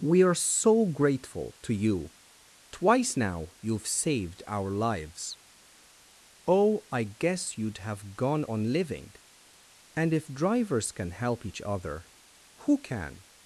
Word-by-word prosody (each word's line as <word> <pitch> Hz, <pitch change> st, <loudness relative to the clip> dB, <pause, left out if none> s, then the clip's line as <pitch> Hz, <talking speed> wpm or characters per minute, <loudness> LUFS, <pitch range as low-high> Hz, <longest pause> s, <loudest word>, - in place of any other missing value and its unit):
"We 175 Hz, +5 st, +7 dB
are 180 Hz, -1 st, +6 dB
so 220 Hz, +6 st, +5 dB
grateful 140 Hz, -4 st, -1 dB
to 120 Hz, -, -2 dB
you! 100 Hz, -7 st, 0 dB, 0.6 s
Twice 230 Hz, -, +4 dB
now 90 Hz, -8 st, -2 dB
you've 110 Hz, -1 st, -3 dB
saved 100 Hz, -, 0 dB
our 100 Hz, -2 st, -3 dB
lives." 100 Hz, -7 st, -3 dB, 1.1 s
"Oh, 205 Hz, +4 st, +5 dB
I 120 Hz, -3 st, -1 dB
guess 170 Hz, -, -2 dB
you'd 110 Hz, -1 st, -4 dB
have 100 Hz, 0 st, -10 dB
gone 145 Hz, +6 st, 0 dB
on 115 Hz, -1 st, -2 dB
living! 175 Hz, +2 st, -3 dB, 0.8 s
And 160 Hz, +1 st, +1 dB
if 155 Hz, -1 st, 0 dB
drivers 170 Hz, -, +1 dB
can 85 Hz, -1 st, -7 dB
help 120 Hz, +2 st, -3 dB
each 95 Hz, -, -9 dB
other, 90 Hz, -5 st, -6 dB, 0.6 s
who 290 Hz, 0 st, +6 dB
can?" 280 Hz, -, -9 dB
120 Hz, 130 wpm, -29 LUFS, 100-170 Hz, 1.1 s, We